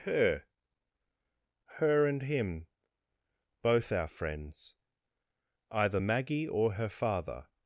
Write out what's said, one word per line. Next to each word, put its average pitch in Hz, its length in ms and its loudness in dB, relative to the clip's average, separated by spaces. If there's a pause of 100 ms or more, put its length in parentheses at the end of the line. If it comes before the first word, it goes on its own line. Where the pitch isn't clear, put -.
"'Her'?" 120 400 2 (1300)
"Her 147 300 4
and 143 140 -2
him. 110 460 -2 (920)
Both 117 300 2
our 87 180 0
friends. 76 680 -8 (920)
Either 104 300 2
Maggie 131 480 -2
or 107 260 0
her 107 160 -4
father." 87 580 -4 (180)